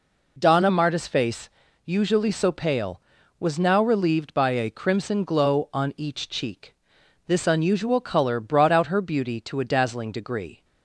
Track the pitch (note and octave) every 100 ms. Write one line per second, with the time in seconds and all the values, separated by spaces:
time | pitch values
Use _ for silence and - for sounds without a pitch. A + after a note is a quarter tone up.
0 | _ _ _ - E3+ E3 G3 F3+ E3+ E3
1 | - C#3+ A#2 - - _ _ _ - F#3+
2 | G3 G#3+ G#3+ - F#3 - E3 C3 G2 F#2
3 | _ _ _ _ E3+ D3 F3+ F#3+ A3 G#3+
4 | F3 D#3+ D3 - C3 B2 A2 - F#3+ G3
5 | - G#3 F#3 D#3 C#3+ C#3+ - C3+ C#3 -
6 | D3+ - - - B2 F#2+ - _ _ _
7 | _ _ - F3 - D#3+ E3 G3+ A3+ B3
8 | B3 E3 B2+ A#2+ A2 D3 D#3 E3 D#3 G3+
9 | F3 D3 B2 A#2 - C3+ B2+ C3+ B2+ A#2+
10 | A2 A2+ G#2 A#2+ E2+ - _ _